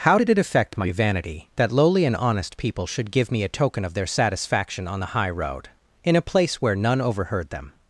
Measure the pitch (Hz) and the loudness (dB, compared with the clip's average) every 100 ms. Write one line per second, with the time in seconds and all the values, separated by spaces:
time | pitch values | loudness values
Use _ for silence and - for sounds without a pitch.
0 | 156 202 233 202 - 135 107 - 92 90 | 6 4 4 2 4 0 0 -2 -2 2
1 | 107 92 80 78 - - 117 127 160 190 | 2 0 -4 -12 -10 -2 2 4 4 4
2 | 156 107 123 104 87 - 120 101 90 - | 2 2 0 0 -4 -6 -6 -4 -6 -6
3 | 110 131 117 117 98 - 139 - 92 90 | -2 0 0 0 -2 0 -2 0 -4 -4
4 | 92 - 113 95 - 107 98 - 87 98 | -2 0 0 0 -2 -2 -2 -8 -8 -6
5 | 92 120 95 85 76 67 - _ _ _ | -4 -2 -2 -2 -6 -6 -14 _ _ _
6 | 170 170 - 190 175 - 123 98 113 131 | 0 0 2 0 0 0 0 2 2 0
7 | 123 101 92 101 80 76 69 _ | 0 -2 -4 -4 -6 -12 -12 _